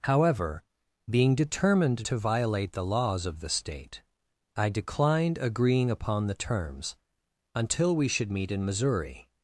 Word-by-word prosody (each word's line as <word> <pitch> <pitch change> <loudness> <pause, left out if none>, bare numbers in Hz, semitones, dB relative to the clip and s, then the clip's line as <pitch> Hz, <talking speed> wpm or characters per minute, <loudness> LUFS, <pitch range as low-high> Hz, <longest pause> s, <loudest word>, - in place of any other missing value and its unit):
However, 135 - +2 0.5
being 125 +3 +5
determined 155 - +2
to 125 +4 -1
violate 110 -3 -1
the 95 - -4
laws 95 -3 -1
of 80 -3 -7
the - - -9
State, - - -4 0.5
I 105 0 +1
declined 155 +10 +1
agreeing 125 +1 +2
upon 105 -2 -2
the 100 - -3
terms 85 - -5 0.6
until 165 +10 +1
we 145 -4 +2
should 120 -4 0
meet 95 0 -3
in 100 -1 -2
Missouri. 100 - -2
115 Hz, 140 wpm, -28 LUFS, 100-135 Hz, 0.6 s, being